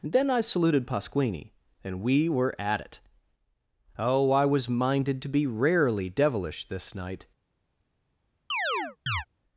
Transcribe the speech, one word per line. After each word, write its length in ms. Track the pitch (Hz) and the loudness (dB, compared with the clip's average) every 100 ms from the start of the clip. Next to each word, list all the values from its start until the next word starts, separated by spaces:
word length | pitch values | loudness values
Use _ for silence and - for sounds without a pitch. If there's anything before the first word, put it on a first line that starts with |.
then 260 | 147 247 277 | 0 0 2
I 120 | 247 | 0
saluted 460 | 220 180 165 143 123 | 0 2 2 2 0
Pasquini, 640 | 117 - 139 127 82 - _ _ _ | -4 -2 0 0 -2 -10 _ _ _
and 180 | 98 92 | -10 -4
we 280 | 113 139 165 | 0 2 2
were 280 | 135 127 - | 0 -2 -2
at 240 | 104 107 | -4 -4
it. 220 | - - _ _ _ _ _ _ _ _ _ - | -6 -18 _ _ _ _ _ _ _ _ _ -4
Oh, 340 | 117 131 135 | 0 2 4
I 140 | 135 | 4
was 240 | 143 139 120 | 4 2 0
minded 520 | 120 127 139 135 131 | 0 2 2 0 -4
to 60 | 139 | -2
be 180 | 143 143 | 0 0
rarely 640 | 110 143 180 135 104 92 | 0 2 4 2 2 -2
devilish 580 | 92 147 117 85 - - | 2 2 2 -4 -8 -8
this 280 | 95 - | -8 -8
night. 320 | 98 90 95 - _ _ _ _ _ _ _ _ _ _ _ _ 906 679 494 605 508 - - - _ _ | -10 -8 -10 -14 _ _ _ _ _ _ _ _ _ _ _ _ -4 -2 -2 -4 -8 -4 -4 -6 _ _